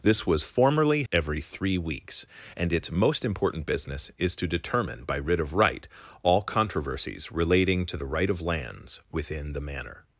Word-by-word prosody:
This 110 +1 +6
was 75 - +3
formerly 150 - +4
every 75 -3 +1
three 95 +5 -3
weeks; 80 -6 -1 0.3
and 85 0 -2
its 85 -1 +1
most - - +2
important - - -2
business - - +1
is 90 +1 +2
to 90 - -1
determine, 85 0 -2
by - - -3
writ 85 +4 0
of 75 - -4
right, - - +3 0.3
all 90 +2 +5
controversies 80 -11 -2
relating 90 +2 +3
to 90 - -3
the 70 - -7
right 90 +8 -1
of 90 -4 -1
lands 85 -2 -5
within 75 -2 -6
the 70 - -6
manor. 70 -3 -10
85 Hz, 170 wpm, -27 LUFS, 75-95 Hz, 0.3 s, This